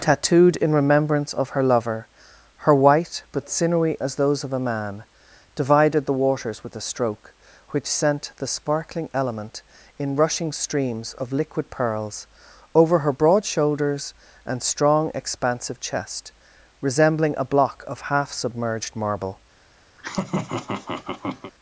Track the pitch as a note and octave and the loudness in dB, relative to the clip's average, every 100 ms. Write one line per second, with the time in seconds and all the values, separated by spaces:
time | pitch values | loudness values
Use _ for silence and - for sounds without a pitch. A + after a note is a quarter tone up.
0 | - C#3 - E3+ F3+ E3 D#3+ D3+ C#3 D3 | 2 0 4 6 6 4 2 2 4 4
1 | D3+ D3 D3 C#3+ C3 C#3+ C3 A#2+ A#2 A2 | 4 0 -2 -4 -4 0 2 2 2 -6
2 | - _ - - _ _ - C#3+ C#3 D3 | -8 _ -20 -20 _ _ 4 6 6 6
3 | E3+ - - C#3+ - - E3+ E3+ D#3+ - | 2 -12 -6 -8 -6 -2 0 2 0 -2
4 | C#3 - C#3+ C#3+ C3 C3 B2+ A2 G#2 G2 | -6 0 0 0 -2 -4 -2 -4 -6 -10
5 | - _ _ - _ - C3 D3 D3+ D3+ | -16 _ _ -20 _ -6 4 6 6 2
6 | C3+ C3 C3+ C3 A#2+ G#2+ A#2+ A2+ - - | 0 0 0 0 -4 -8 -12 -12 -10 -2
7 | A#2+ G#2 - _ _ - _ D3 - - | -2 -2 -12 _ _ -20 _ -6 -4 -2
8 | D3+ C#3+ - - C3 - - D#3 D#3+ E3+ | 0 -2 -8 -10 -8 -6 -4 -4 -4 -8
9 | D#3+ C3 B2+ A2 G#2+ - _ - - - | -6 -4 -4 -6 -10 -16 _ -20 -20 -8
10 | C#3 C#3 D#3 - E3 - - D3 C3 A2+ | -4 0 0 0 -6 -6 -4 -2 -2 -4
11 | A2+ - B2 C3+ D#3 - C#3+ - A#2+ G#2+ | -10 -10 -6 -4 -2 -6 -8 -4 -2 -2
12 | G#2+ - - _ - - _ D#3+ E3 F3 | -6 -10 -18 _ -20 -20 _ 4 4 4
13 | D3 C3 D#3 G3+ - - D3+ D3 D3 C#3+ | 0 2 4 4 2 -2 0 0 -2 -4
14 | - _ - - - B2 - - D3 D3+ | -8 _ -20 -16 -8 -6 -4 2 4 4
15 | D#3+ C3 - - B2+ A#2+ - B2 - B2+ | 0 -6 -8 -4 -2 -2 -8 -10 -8 -8
16 | F#2 - - _ _ _ _ _ C#3 B2+ | -8 -14 -16 _ _ _ _ _ -2 4
17 | D#3 D#3 D#3 - C3+ C#3+ B2+ - - B2+ | 4 4 0 0 0 2 2 -2 -14 -12
18 | - C#3+ C#3 - A#2+ A#2 A#2 A2 - A2 | -2 -2 -2 -6 -6 -4 -4 -4 -6 -6
19 | G#2+ G2+ F#2+ F#2+ _ _ _ _ _ _ | -4 -4 -6 -10 _ _ _ _ _ _
20 | - - F#3+ - B2 B2 - G2 - E2+ | -10 -8 -4 -6 -6 -10 -8 -12 -8 -12
21 | - - - F2 G2+ _ | -10 -10 -10 -10 -16 _